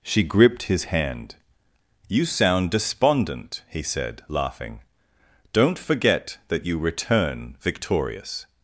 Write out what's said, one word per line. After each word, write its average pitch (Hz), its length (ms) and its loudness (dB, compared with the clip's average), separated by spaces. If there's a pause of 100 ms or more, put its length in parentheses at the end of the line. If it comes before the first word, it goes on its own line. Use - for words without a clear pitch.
She - 200 0
gripped 110 400 6
his 92 220 -2
hand. 65 500 -4 (720)
"You 131 180 0
sound 92 460 2
despondent," 107 960 0
he 78 140 -6
said, 60 440 -6
laughing. 65 520 -6 (760)
"Don't 151 240 4
forget 113 600 0 (100)
that 82 180 -4
you 85 140 -2
return 76 840 -2
victorious." - 840 -4 (180)